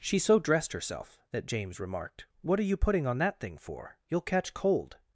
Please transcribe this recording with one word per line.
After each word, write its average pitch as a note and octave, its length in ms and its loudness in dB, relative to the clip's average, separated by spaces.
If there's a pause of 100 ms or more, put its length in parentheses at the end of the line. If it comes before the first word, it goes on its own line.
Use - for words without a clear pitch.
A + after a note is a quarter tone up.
She - 140 0
so G#3+ 220 6
dressed D#3 340 0
herself - 460 -10 (100)
that - 160 -6
James G2 340 -6
remarked: F2+ 460 -8 (160)
"What F3+ 180 2
are A3 40 0
you G3 120 2
putting F#3 300 2
on B2 140 0
that F#3+ 200 -2
thing F2+ 160 -10
for? - 440 -12 (100)
You'll E3+ 120 0
catch - 340 -2
cold." C3 420 0 (180)